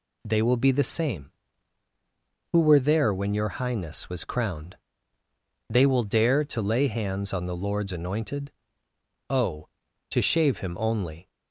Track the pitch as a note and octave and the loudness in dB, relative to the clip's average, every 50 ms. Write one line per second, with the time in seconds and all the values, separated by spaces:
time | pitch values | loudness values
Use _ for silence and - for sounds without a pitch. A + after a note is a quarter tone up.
0 | _ _ _ _ _ G#2 G#2+ A2 A2+ A#2+ B2+ A#2 B2+ C3+ B2+ C3+ C#3 - - - | _ _ _ _ _ 0 0 2 2 2 2 2 2 2 2 2 0 0 -2 -2
1 | E3 C#3+ G#2 D#2 C#2+ - _ _ _ _ _ _ _ _ _ _ _ _ _ _ | -2 -2 -4 -6 -8 -14 _ _ _ _ _ _ _ _ _ _ _ _ _ _
2 | _ _ _ _ _ _ _ _ _ _ - E3+ D#3+ D3+ D3+ C#3+ B2+ C#3 D#3 D#3+ | _ _ _ _ _ _ _ _ _ _ 2 4 6 6 6 6 6 4 2 2
3 | C#3 A2 G2 F#2 G2 G2+ G2+ G#2 G#2+ G#2 - - B2+ B2 B2 G#2+ F2 D#2 D2+ - | 2 2 0 0 0 0 0 0 0 -2 -2 -4 -4 -2 -2 -2 -4 -4 -8 -10
4 | - - - - - - - B2 A#2 G2+ E2+ D#2 D#2 F2 - _ _ _ _ _ | -8 -6 -6 -6 -6 -4 -2 -2 -2 -2 -2 -6 -8 -12 -14 _ _ _ _ _
5 | _ _ _ _ _ _ _ _ _ _ _ _ _ _ A2 B2 C3+ C#3 C3 B2 | _ _ _ _ _ _ _ _ _ _ _ _ _ _ 2 4 4 4 4 0
6 | A2+ G2+ - A2 A2 A#2+ C3 D3 D3 D3 - A#2+ G2+ G2+ A2 B2 C#3+ B2+ G2+ A#2 | 0 2 2 2 4 4 2 0 0 -2 -4 -2 0 0 2 2 0 0 0 -2
7 | G#2+ G2 F#2+ G2 G2+ G2 - F2+ F2+ F2+ F2+ F2 F#2+ G2+ G2+ G#2 G2+ G2 F#2+ E2+ | -2 -2 -2 -2 -2 -2 -2 -2 -2 -2 -4 -2 -2 -2 -2 -2 -2 -4 -4 -4
8 | E2+ F2 G2 A2 A2 - C#3+ C#3+ C#3+ - _ _ _ _ _ _ _ _ _ _ | -4 -2 -2 -4 -4 -4 -6 -6 -6 -8 _ _ _ _ _ _ _ _ _ _
9 | _ _ _ _ _ _ C3+ C3 A#2 F#2 D#2 D2+ - _ _ _ _ _ _ _ | _ _ _ _ _ _ -2 0 0 0 -2 -6 -12 _ _ _ _ _ _ _
10 | _ _ - B2+ A2 - - E3 D#3+ C#3+ A#2 - G2 F2 F2 G2 A2 A2+ A2+ G#2+ | _ _ -2 0 0 2 2 2 2 2 0 0 -4 -6 -4 -2 -2 0 0 0
11 | F#2+ D#2+ D#2 E2+ - _ _ _ _ _ | -2 -4 -6 -10 -16 _ _ _ _ _